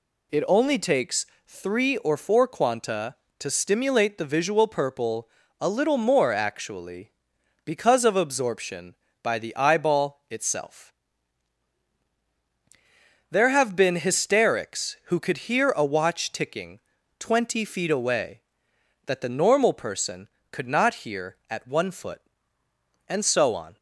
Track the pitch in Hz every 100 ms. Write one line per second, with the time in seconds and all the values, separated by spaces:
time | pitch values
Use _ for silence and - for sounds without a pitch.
0 | _ _ _ 147 - 196 269 262 - 139
1 | 123 - - _ _ - 190 226 262 262
2 | 156 147 - 226 247 - 135 113 - 107
3 | 113 - _ _ 143 - - 208 269 254
4 | 208 208 151 156 175 208 220 - 135 -
5 | 117 113 - _ _ _ 165 214 311 277
6 | 220 277 139 104 104 - - 95 87 90
7 | 107 _ _ _ _ _ - 160 226 254
8 | 233 190 160 131 123 113 - 90 87 _
9 | _ _ 117 113 113 - 139 160 151 143
10 | 143 _ _ 110 - 101 - - - _
11 | _ _ _ _ _ _ _ _ _ _
12 | _ _ _ _ _ _ _ _ _ _
13 | _ _ _ 175 254 277 247 185 190 175
14 | 190 - - 202 220 113 80 - - -
15 | - 175 - 170 - 247 277 - 147 151
16 | 165 - - - 156 110 85 92 _ _
17 | _ _ - 226 233 226 208 - 170 139
18 | 123 120 90 - _ _ _ _ _ _
19 | - 131 123 127 185 277 233 - 117 95
20 | - 92 101 _ _ - 127 151 226 -
21 | 120 98 92 _ _ 110 127 147 190 -
22 | 101 - _ _ _ _ _ _ _ _
23 | _ 190 208 180 143 95 80 -